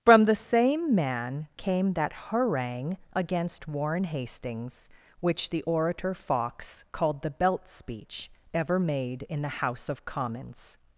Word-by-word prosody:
From 225 -2 +12
the 220 - +7
same 245 +6 +5
man 135 -2 -1
came 190 0 +1
that 155 -4 0 0.2
harangue 150 - 0 0.2
against 175 -2 0
Warren 155 +5 -1
Hastings 125 -5 -5 0.3
which 170 -1 +1
the 165 -2 -1
orator 165 +3 +1
Fox 120 -9 -2
called 150 -4 0
the 155 - -2
belt 185 +5 +1
speech 120 - -5 0.2
ever 165 +3 +2
made 135 -6 -1
in 150 -1 -5
the 145 -2 -4
House 125 +3 -1
of 145 - -5
Commons. 115 - -5
160 Hz, 135 wpm, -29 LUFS, 130-185 Hz, 0.3 s, From